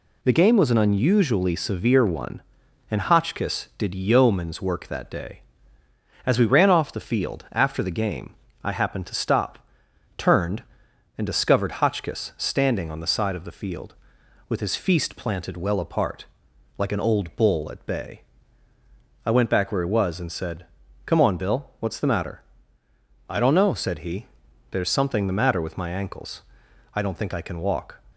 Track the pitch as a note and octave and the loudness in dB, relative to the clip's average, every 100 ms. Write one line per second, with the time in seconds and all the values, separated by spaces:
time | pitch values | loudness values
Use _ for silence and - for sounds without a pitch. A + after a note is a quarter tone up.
0 | _ _ C3 B2+ G3 A#3 C3+ A2+ G#2 G2+ | _ _ 2 4 6 6 4 4 4 4
1 | C3+ G#3 D3+ G#2 F#2 E2+ - F#2 A2 C3 | 4 2 2 2 0 -2 -4 -2 4 4
2 | G#2+ D#2 A#1+ - _ _ _ _ _ G#2+ | 4 0 -6 -10 _ _ _ _ _ -4
3 | - E3+ - - D#2 - - - G2+ F#2 | 4 2 2 -6 -6 -6 -10 -4 -4 -2
4 | F#2+ B2 B2+ F#2+ E2 - F#2+ F2 - C#2 | 2 4 6 2 -4 -4 -4 -4 -6 -10
5 | - D#2 C2+ - _ _ _ _ _ _ | -8 -10 -10 -14 _ _ _ _ _ _
6 | _ _ - A#2+ A2+ C#3 G3 F3 D3 A2 | _ _ -2 2 6 6 6 4 2 -8
7 | - A2 D2+ G#1+ - - C3 - F#2 E2+ | -4 -2 -2 -6 -8 0 0 0 -4 -2
8 | A2 C#2 - - _ _ - G2+ G#2 G2 | -2 -4 -10 -18 _ _ -8 -2 -2 -2
9 | F#2 - - C3 - - _ _ _ _ | -8 -8 0 0 0 -12 _ _ _ _
10 | _ - - C3 E2+ E2 - _ _ _ | _ -2 4 4 2 -6 -10 _ _ _
11 | _ - G#2+ - - C3 G2 - D3 - | _ -6 -4 -2 2 2 2 0 -2 -2
12 | - - - - - - C3+ G#2+ E2 D#2 | -8 -8 -12 -8 -4 0 0 0 -4 -6
13 | E2 - G2+ F2+ F#2+ - G2 E2 - - | -4 -2 -2 -4 -8 -10 -8 -8 -10 -18
14 | _ _ _ _ _ A#2 G2 - - E3+ | _ _ _ _ _ -4 -4 -4 0 0
15 | - - A#2+ F#2+ F2+ F2+ F#2+ G2+ F2 - | 0 -6 -4 -4 -6 -4 -2 0 -2 -2
16 | F#2 - - _ _ _ _ - G2 G2+ | -4 -6 -20 _ _ _ _ -6 -4 0
17 | G2 G#2+ E2+ - G#2+ E2+ - - - F2 | 2 0 -2 2 2 2 -4 -10 -6 -6
18 | - - _ _ _ _ _ _ _ - | -6 -14 _ _ _ _ _ _ _ -20
19 | _ _ - A#2+ A#2 A2+ G2 G2 F2 A2+ | _ _ 0 2 4 2 2 -2 0 0
20 | F#2 E2+ F2 - F2 E2+ - _ - - | 0 -4 -8 -6 -8 -8 -14 _ -20 -20
21 | - E3 A#2+ F2 F#2 B2 - _ A2 - | 0 4 4 2 0 -2 -4 _ -6 -2
22 | C#3+ G#2 E2+ - _ _ _ _ _ _ | 0 0 -2 -10 _ _ _ _ _ _
23 | _ _ - G2 B2 D#3+ G3+ A2+ G#2 D#2+ | _ _ -8 0 4 4 2 0 -4 -6
24 | E2 F#2 - _ _ _ _ F#2+ F2+ - | -6 -6 -8 _ _ _ _ -4 -2 0
25 | C#3 A2 G2 F#2+ B2+ G2 D#2+ - F2 F#2 | 0 0 -2 0 0 0 -4 -6 -6 -4
26 | G2 - - - _ - _ - _ G#2+ | -6 -10 -14 -16 _ -20 _ -20 _ -4
27 | G2+ F2+ G2 F2 - E2+ F#2 D#2+ - - | -4 -4 -4 -6 -6 -4 -2 -2 -6 -20
28 | - | -20